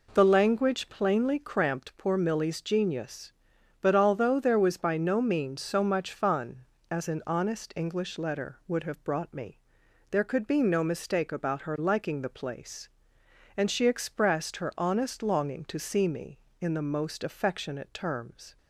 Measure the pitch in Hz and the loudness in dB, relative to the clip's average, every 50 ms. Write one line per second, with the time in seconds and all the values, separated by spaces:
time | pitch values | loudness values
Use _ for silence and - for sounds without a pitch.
0 | _ - - 208 196 190 190 190 202 220 233 220 262 262 254 - - _ - - | _ 2 4 6 8 8 8 6 6 4 4 4 2 0 0 0 -8 _ -6 -2
1 | 208 190 196 220 240 262 285 285 - - - 202 170 143 135 131 _ - _ - | 2 2 2 2 2 0 -2 -2 -4 -4 0 2 2 2 0 -2 _ -14 _ -4
2 | - 196 190 190 180 165 160 156 156 160 160 - _ - 214 214 214 185 147 123 | -2 0 0 2 2 2 2 0 0 -2 -4 -6 _ 0 0 2 2 0 -2 -4
3 | 110 - - - - - _ _ _ _ _ _ _ _ _ _ - 190 190 196 | -6 -10 -14 -18 -18 -20 _ _ _ _ _ _ _ _ _ _ 2 4 6 6
4 | 202 208 202 202 233 240 262 277 254 254 233 214 190 185 180 - - 170 160 160 | 6 6 4 4 2 2 2 2 2 2 4 4 4 2 2 0 -2 -2 0 0
5 | 160 175 196 226 254 240 180 160 143 131 135 139 - - - 202 202 202 196 190 | 0 0 2 2 2 2 0 0 -2 -4 -6 -10 -8 -2 0 0 2 2 0 0
6 | 185 - - - - 196 170 139 120 120 131 127 - _ _ _ _ _ 165 170 | -2 -6 -6 -2 0 0 0 0 -2 -8 -12 -16 -20 _ _ _ _ _ -6 -4
7 | - - 156 156 - - 165 170 185 208 226 - - - - 180 165 165 170 180 | -4 -4 -6 -4 -4 -2 -2 0 0 -2 -4 -6 -10 -10 -6 -6 -6 -4 -4 -4
8 | 185 - - - 160 160 147 147 131 - 131 _ _ - 170 165 156 160 147 _ | -6 -6 -8 -6 -4 -4 -4 -4 -6 -8 -10 _ _ -4 -4 -4 -4 -4 -10 _
9 | _ - 143 151 170 - - 147 120 95 - _ _ _ _ _ _ _ _ _ | _ -4 -4 -4 -4 -6 -10 -12 -12 -12 -14 _ _ _ _ _ _ _ _ _
10 | _ _ - 202 208 - 254 262 220 - 285 294 262 196 170 165 160 160 170 - | _ _ 0 0 0 2 0 -2 0 2 2 2 4 4 4 2 2 0 -2 -4
11 | - - 196 175 156 - 151 139 - 135 139 143 - 160 156 147 156 185 208 220 | -4 -2 0 0 0 -2 -4 -4 -2 -2 -4 -4 -4 -6 -4 -2 0 0 0 0
12 | - 180 151 143 131 127 - - - 127 120 - - - - - - _ _ _ | 0 -4 -4 -4 -4 -8 -8 -6 -8 -8 -8 -8 -12 -16 -16 -16 -16 _ _ _
13 | _ _ _ _ _ _ _ - - - - - 202 202 - - 247 240 247 - | _ _ _ _ _ _ _ -20 -20 -10 -2 -2 -2 0 0 2 2 2 2 2
14 | - - _ - 214 196 165 160 - - - - 180 151 - - 175 180 190 220 | -8 -8 _ 2 2 2 2 2 -2 -8 -8 -6 -6 -6 -4 -2 0 0 2 0
15 | 262 254 - - 226 214 190 151 143 143 131 - 156 - - 151 - - - 202 | 0 -2 -6 -6 -2 0 2 2 0 -2 -6 -8 -10 -8 -8 -8 -8 -2 0 2
16 | 196 175 143 - - - - _ _ _ _ _ 180 170 160 160 147 143 147 147 | 2 2 0 -4 -8 -12 -16 _ _ _ _ _ -2 -2 -2 0 -2 -2 -2 -2
17 | 151 160 - - - 156 - - - 196 180 - - - 143 139 139 _ _ - | -2 -4 -6 -6 -8 -8 -4 0 0 0 0 -2 -8 -8 -8 -8 -10 _ _ -6
18 | - 175 143 120 117 127 - - - - - _ _ | -4 -4 -4 -4 -8 -12 -18 -20 -20 -20 -20 _ _